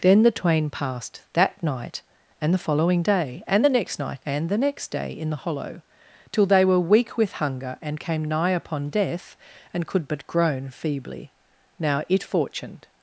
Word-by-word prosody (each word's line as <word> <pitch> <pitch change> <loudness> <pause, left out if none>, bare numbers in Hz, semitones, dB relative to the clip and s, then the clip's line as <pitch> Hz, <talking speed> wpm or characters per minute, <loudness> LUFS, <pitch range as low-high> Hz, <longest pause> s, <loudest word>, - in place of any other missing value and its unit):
Then 195 +4 +8
the 235 - +8
twain 160 -7 +1
passed 130 -4 -6
that 180 +3 +3
night 130 -7 -4 0.4
and 155 +3 +2
the 185 - 0
following 165 +4 +3
day 170 -9 0
and 205 +7 +4
the 290 - +7
next 245 - 0
night 140 -1 -5
and 145 +3 -2
the 205 - +1
next 280 +4 -1
day - - -4
in 160 -1 -5
the 150 -3 -5
hollow, 165 +1 -5 0.5
till 210 - +4
they 195 -1 +6
were 185 -1 +5
weak 210 +8 +4
with 220 -4 +2
hunger 130 -3 -4
and 150 -1 -5
came 160 -2 -2
nigh 155 +4 +1
upon 155 -5 -3
death 185 0 -2 0.4
and 170 -1 -3
could 175 -7 -1
but 145 -1 -5
groan 155 -6 0
feebly. 130 - -6 0.5
Now 150 -2 0
it 190 +2 +2
fortuned - - -4
165 Hz, 185 wpm, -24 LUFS, 145-185 Hz, 0.5 s, Then